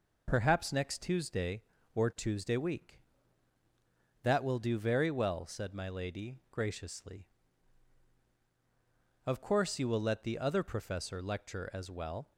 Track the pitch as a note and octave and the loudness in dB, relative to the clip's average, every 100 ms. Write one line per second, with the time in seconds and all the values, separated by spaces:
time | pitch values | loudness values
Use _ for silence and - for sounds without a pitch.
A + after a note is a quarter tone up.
0 | _ _ - B2+ B2 E3+ - C#3 C#3 - | _ _ 2 4 6 4 2 0 0 -4
1 | - F3+ D3 F#2+ F2 G#2 _ _ _ A2+ | -2 -2 0 0 0 -2 _ _ _ 2
2 | A#2 - A2+ G#2 F#2+ A#2+ E3 D#3 - - | 2 2 -2 -2 0 0 0 -4 -10 -20
3 | _ _ _ _ _ _ _ _ _ _ | _ _ _ _ _ _ _ _ _ _
4 | _ _ A#2+ C3+ C3 B2+ A#2 A2+ A2+ A#2+ | _ _ 4 4 4 0 2 2 4 4
5 | D#3+ C3+ G#2 E2+ F2 - G2 G2 F#2+ F#2 | 2 2 0 0 -6 -8 -6 -6 -6 -4
6 | F2+ F2 A2 C3 _ - G#2+ - F2+ - | -4 -4 -8 -12 _ -2 -2 -2 -10 -12
7 | G2 F#2+ F#2 _ _ _ _ _ _ _ | -12 -14 -16 _ _ _ _ _ _ _
8 | _ _ _ _ _ _ _ _ _ _ | _ _ _ _ _ _ _ _ _ _
9 | _ _ - B2+ - G#3 F#3+ - B2 A2+ | _ _ -4 -4 2 2 4 0 2 2
10 | A2 A2 A#2 A2+ C3+ F#3+ - A2 - F#2 | 2 0 -2 -2 0 0 -2 -6 -2 -4
11 | - F#2 F#2 G2+ - G2 E2+ F#2+ F#2 F2 | -4 -6 -2 -4 -4 -8 -6 -6 -8 -6
12 | D#2+ F2+ D3 | -4 -6 -8